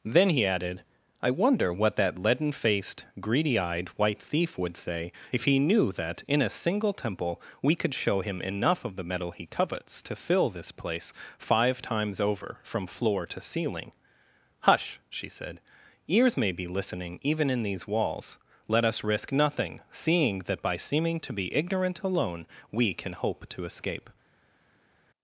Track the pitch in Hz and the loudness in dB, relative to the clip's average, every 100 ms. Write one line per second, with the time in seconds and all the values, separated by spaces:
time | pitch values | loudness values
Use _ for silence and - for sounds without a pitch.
0 | 113 143 196 143 98 92 90 92 - _ | 4 4 6 4 2 2 -2 -6 -12 _
1 | _ _ 123 143 226 269 92 90 107 - | _ _ -2 2 2 4 2 4 2 4
2 | 95 85 101 127 151 - 113 101 - - | 0 2 2 2 0 0 2 2 -2 -10
3 | - - 104 127 160 113 87 87 90 - | -12 -8 0 2 2 2 0 -2 -4 0
4 | 107 107 - 151 170 - 87 85 - 85 | 0 0 -2 0 0 -2 -4 -2 -4 -4
5 | 87 - - 123 - 135 147 220 120 92 | -4 -10 -4 0 4 4 4 4 2 0
6 | 82 85 - 147 110 - 170 208 214 - | -4 -6 0 2 2 0 -2 0 -2 -2
7 | 120 92 87 85 - - 139 170 151 - | -6 -2 -4 -4 -10 -2 0 2 0 0
8 | - 98 95 92 95 101 127 180 107 92 | 0 0 0 -4 -4 0 0 0 -4 -6
9 | 87 90 87 - 85 - 180 - - - | -4 -4 -4 -6 -8 -2 -2 -2 -8 -12
10 | - 110 - 190 139 87 - - 90 85 | -8 -10 0 2 2 -2 -12 -8 -6 -4
11 | - - - - - 110 123 127 - 110 | -6 -10 -18 -18 0 4 4 0 -2 -2
12 | 107 95 104 101 - - - 107 92 - | -2 0 0 0 -6 -12 -6 -4 -4 0
13 | 117 101 85 - - 160 160 85 - _ | 0 0 -4 -8 -6 -4 -4 -6 -10 _
14 | _ _ _ _ _ _ - 139 - - | _ _ _ _ _ _ 4 4 2 -14
15 | _ - - - 85 82 _ - - _ | _ -10 -10 -10 -10 -10 _ -20 -20 _
16 | - 202 254 139 104 85 87 92 - 90 | 2 6 6 4 2 0 -2 -2 -2 -4
17 | 87 87 139 156 143 127 107 95 - 107 | -6 -4 -2 2 2 2 0 -4 -2 0
18 | 95 87 - - _ _ - 113 117 - | 0 -4 -10 -14 _ _ 0 2 4 0
19 | 107 107 - 139 147 - 87 92 - - | 0 0 2 2 2 2 -4 -6 -12 -4
20 | - 175 131 95 87 95 95 90 - 147 | 2 4 4 0 -2 -2 -2 -2 0 0
21 | 165 165 - 101 92 135 175 190 185 180 | 0 -2 -4 -4 -2 -2 -2 -2 -2 -2
22 | 190 180 107 85 82 - - 110 113 - | -2 0 0 -4 -10 -20 -6 0 0 0
23 | 95 87 110 90 - - 87 - 98 85 | -8 -4 -4 -4 -10 -8 -8 -6 -6 -6
24 | - - _ _ _ _ _ _ _ _ | -12 -20 _ _ _ _ _ _ _ _
25 | _ _ | _ _